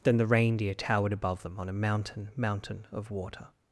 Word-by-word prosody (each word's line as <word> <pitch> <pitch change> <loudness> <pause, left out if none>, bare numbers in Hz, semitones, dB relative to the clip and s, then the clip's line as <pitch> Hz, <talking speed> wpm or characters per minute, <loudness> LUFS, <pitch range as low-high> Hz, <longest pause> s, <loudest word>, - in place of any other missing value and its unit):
Then 125 -2 +7
the 115 - +5
Reindeer 115 -3 +4
towered 100 +1 +2
above 95 -1 -3
them 90 +2 -10
on 90 0 -6
a - - -5
mountain 105 0 -2
mountain 110 -1 -3
of 105 +1 -7
water. 95 -2 -8
105 Hz, 195 wpm, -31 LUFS, 100-110 Hz, -, Then